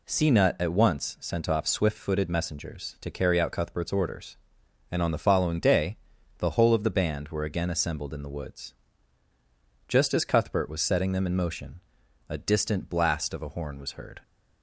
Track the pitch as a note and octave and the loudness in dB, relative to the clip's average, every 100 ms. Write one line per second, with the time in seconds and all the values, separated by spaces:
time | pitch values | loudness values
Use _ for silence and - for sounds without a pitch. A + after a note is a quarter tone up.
0 | - - D3+ A#2 F#2 - F2 F2 A2 D2 | -6 0 4 6 4 2 0 4 4 2
1 | - - - F2 E2 D#2 - - G#2+ - | -6 -10 -6 -4 0 0 0 0 0 0
2 | - F#2+ F#2 E2+ - D2 D2+ D2+ - - | -2 0 0 0 -2 -10 -12 -12 -16 -10
3 | - - F2+ F2 D#2+ - E2+ F2+ E2+ G2 | -10 0 4 4 2 0 -4 -4 -2 0
4 | F2 G#1 - - _ _ _ _ _ F2+ | -2 -4 -14 -20 _ _ _ _ _ 0
5 | E2+ D#2+ - F#2+ F2 E2+ C3 G#2+ E2 - | 0 2 4 4 4 2 4 4 2 -6
6 | _ _ _ _ F2 - A#2 A2+ G#2 F#2+ | _ _ _ _ -2 4 4 4 2 0
7 | E2+ C#2+ D2 D#2 D2+ E2+ F2 E2+ F2+ D2+ | 0 -2 -6 -4 -2 -2 -2 -2 -4 -4
8 | D2 C#2+ C#2+ C#2+ C2+ - - _ _ _ | -6 -6 -6 -8 -8 -12 -20 _ _ _
9 | _ _ _ _ _ _ _ _ _ B2+ | _ _ _ _ _ _ _ _ _ 2
10 | D3+ E3 - A#2+ - F2 D2+ D#2 - F2+ | 2 -2 2 0 2 -4 -4 -6 0 0
11 | F#2+ F#2+ F#2 F#2 F2 - C2+ C#2 _ _ | 0 0 0 0 -2 -4 -12 -16 _ _
12 | _ _ _ D2+ - G#2 - G2 - E2+ | _ _ _ -8 0 0 2 -2 -2 0
13 | E2 D#2 - D#2 D2+ F2 D#2 C#2 C#2 - | 2 0 -4 -6 -6 -6 -6 -8 -12 -12
14 | A1 G1+ _ _ _ _ | -14 -16 _ _ _ _